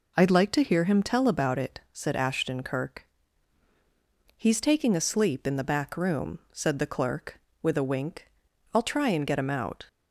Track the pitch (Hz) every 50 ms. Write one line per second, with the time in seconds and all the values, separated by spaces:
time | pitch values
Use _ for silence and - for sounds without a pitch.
0 | _ _ _ - 185 185 185 180 196 208 - 302 277 - 180 170 170 185 208 202
1 | 202 - - 247 262 247 180 143 139 127 127 139 127 - _ - _ _ _ -
2 | - 156 135 - 131 131 135 - - - 127 127 127 - - 127 131 135 _ -
3 | _ _ _ _ _ _ _ _ _ _ _ _ _ _ _ _ _ _ _ _
4 | _ _ _ _ _ _ _ _ - 220 226 - - 294 302 302 - 247 196 165
5 | - - - 220 214 185 131 - _ 135 139 135 131 143 147 147 143 - - 170
6 | 175 190 165 131 - - 85 - _ _ _ - - 165 143 135 147 - - -
7 | 135 123 127 - _ - - _ _ _ _ _ - 160 160 147 135 131 139 131
8 | 135 165 - - - _ _ _ _ _ _ _ _ _ - 220 233 - - 294
9 | 294 262 185 151 143 - 147 143 135 135 143 135 110 76 - _ - _ _ _
10 | _ _